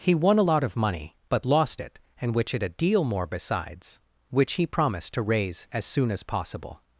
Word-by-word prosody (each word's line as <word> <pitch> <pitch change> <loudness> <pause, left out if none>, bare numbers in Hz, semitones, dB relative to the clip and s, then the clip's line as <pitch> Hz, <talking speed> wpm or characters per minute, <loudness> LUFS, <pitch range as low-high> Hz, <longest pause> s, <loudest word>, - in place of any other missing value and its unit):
He 180 -1 +5
won 195 +6 +5
a - - +6
lot 160 -6 +3
of 125 - -3
money, 85 -9 -2
but - - 0
lost 150 +4 +2
it, - - -12 0.2
and 120 -2 -2
which 115 -1 0
it 125 -4 -2
a 95 - 0
deal 175 - +2
more 100 - -2
besides, - - -4 0.3
which 135 +1 +2
he 170 - +3
promised 140 - -1
to 120 - -1
raise 105 -5 -1
as - - -2
soon 130 -5 +2
as 100 - -4
possible. - - -6
125 Hz, 215 wpm, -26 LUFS, 100-160 Hz, 0.3 s, a